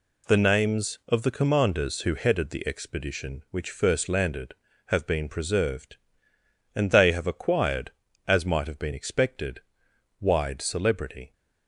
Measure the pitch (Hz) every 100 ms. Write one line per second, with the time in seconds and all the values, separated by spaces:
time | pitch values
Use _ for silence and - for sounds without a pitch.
0 | _ _ - 104 101 104 107 110 104 -
1 | - 117 120 - 143 147 117 78 69 -
2 | - - 123 92 69 - - - - 80
3 | 69 - 67 67 _ 92 - - 98 82
4 | - 92 90 67 64 - _ _ - 90
5 | - 80 76 - 80 101 76 65 - -
6 | _ _ _ _ _ _ _ 107 101 107
7 | 92 85 85 - - 175 87 67 - _
8 | _ _ - 95 87 80 76 73 78 67
9 | - - 131 - 71 - _ _ _ _
10 | _ _ 95 82 71 69 - 87 92 87
11 | 71 - 64 _ _ _